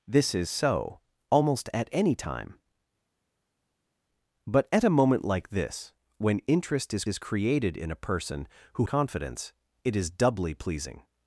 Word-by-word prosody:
"This 140 -1 +4
is 90 -4 -1
so - - 0 0.3
almost 145 -4 +4
at 115 +1 -2
any - - +3
time. - - -8 1.9
But 135 +1 +3
at 210 +4 +5
a 225 - +7
moment 135 -5 +5
like 95 -2 -2
this - - -5 0.2
when 105 -1 +1
interest 150 -6 +1
is 100 -4 -1
is 100 - -1
created 110 - 0
in 80 0 -7
a 80 - -9
person 70 0 -4 0.3
who - - +2
confidence 130 - -3 0.3
it 125 -4 0
is 95 -5 -1
doubly 90 -4 +1
pleasing." 75 -1 -7
110 Hz, 145 wpm, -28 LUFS, 90-140 Hz, 1.9 s, a